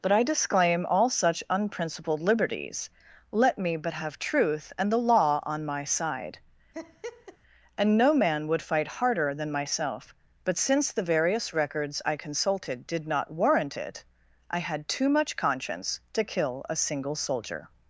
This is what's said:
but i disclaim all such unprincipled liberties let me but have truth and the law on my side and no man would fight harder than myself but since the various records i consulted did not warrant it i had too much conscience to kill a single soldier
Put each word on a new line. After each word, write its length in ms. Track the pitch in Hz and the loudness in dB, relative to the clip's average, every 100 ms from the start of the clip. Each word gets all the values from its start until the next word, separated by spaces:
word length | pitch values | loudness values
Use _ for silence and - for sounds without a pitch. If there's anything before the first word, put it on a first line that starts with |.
but 100 | 190 | 4
i 120 | 208 | 2
disclaim 600 | 247 311 - 190 175 170 180 | 4 0 2 4 4 2 2
all 240 | 185 214 | 2 2
such 320 | - 175 165 - | 4 2 0 -2
unprincipled 720 | 190 208 - 165 - - 151 | -2 -2 -2 -4 -4 -2 0
liberties 680 | 170 226 165 87 69 - - _ - - _ | 2 2 0 -4 -8 -10 -12 _ -20 -20 _
let 300 | 208 247 - | 2 2 2
me 180 | 180 160 | -2 -2
but 160 | 160 | -4
have 240 | 156 156 - | -4 -8 -6
truth 560 | - 302 180 151 - | -2 2 2 0 -6
and 160 | - 202 | -4 0
the 60 | 226 | 2
law 420 | 233 226 151 147 | 6 6 6 2
on 200 | - 151 | 0 -4
my 200 | 151 143 | -4 -4
side 560 | 147 - 165 127 82 - _ _ _ 302 320 _ 466 - - _ _ _ _ - | -4 -2 -2 -4 -8 -12 _ _ _ -16 -16 _ -14 -14 -20 _ _ _ _ 0
and 180 | 208 | 4
no 200 | 214 262 | 6 6
man 320 | 302 180 151 151 | 6 4 2 0
would 160 | 160 | -2
fight 240 | - 156 151 | 2 0 0
harder 480 | - 247 202 147 | 0 0 2 0
than 160 | 143 151 | -2 -2
myself 640 | 143 143 - 147 117 - _ _ _ | -2 -2 -2 -2 -4 -12 _ _ _
but 140 | - 175 | -4 -2
since 340 | - 269 277 | 2 2 2
the 120 | - | -2
various 500 | 170 160 165 220 - | 2 2 2 0 -2
records 480 | 165 147 151 147 147 - | -2 -2 -2 -4 -4 -4
i 100 | 151 | -4
consulted 720 | 156 147 196 196 - 123 131 | -4 -2 0 -2 -4 -8 -4
did 200 | 165 156 | -6 -2
not 220 | 151 - | -2 -2
warrant 480 | 160 233 285 143 | 0 2 2 0
it 300 | - 73 - - _ _ _ _ | -6 -8 -10 -20 _ _ _ _
i 100 | 175 | -6
had 280 | 165 151 151 | -4 -6 -4
too 220 | - 269 | 0 2
much 260 | 294 302 | 2 0
conscience 640 | - 156 131 - 85 - - _ | -2 -2 -2 -4 -6 -6 -8 _
to 100 | - | -4
kill 420 | 214 - 143 127 - | -2 -2 -2 -4 -6
a 80 | 160 | -4
single 400 | - 143 135 151 | -2 -4 -4 -4
soldier 520 | - 127 - 78 - _ | -2 -4 -4 -10 -10 _